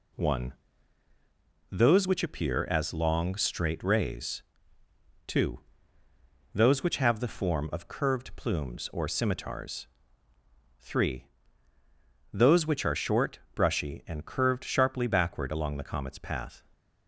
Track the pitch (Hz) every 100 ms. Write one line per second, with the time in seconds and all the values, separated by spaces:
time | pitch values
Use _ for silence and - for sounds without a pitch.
0 | _ - 80 65 64 - _ _ _ _
1 | _ _ _ _ _ _ _ 92 120 190
2 | 185 185 - - 76 64 - 80 76 80
3 | 80 82 87 95 - - 82 80 92 107
4 | 71 58 - - _ _ _ - _ _
5 | _ _ - 143 78 60 _ _ _ _
6 | _ _ - _ _ 95 117 139 175 -
7 | 127 110 120 - 92 78 76 - - -
8 | 139 127 - - 120 85 67 58 - 87
9 | 76 - 113 92 64 57 52 - - _
10 | _ _ _ _ _ - _ _ - 135
11 | 90 64 - _ _ _ _ _ _ _
12 | _ _ - 98 123 170 156 147 80 73
13 | - 110 139 - - - 87 - - 71
14 | - 78 - - 131 127 - - 131 -
15 | 123 98 87 - 67 78 76 73 - 78
16 | 67 - - 71 57 - _ _ _ _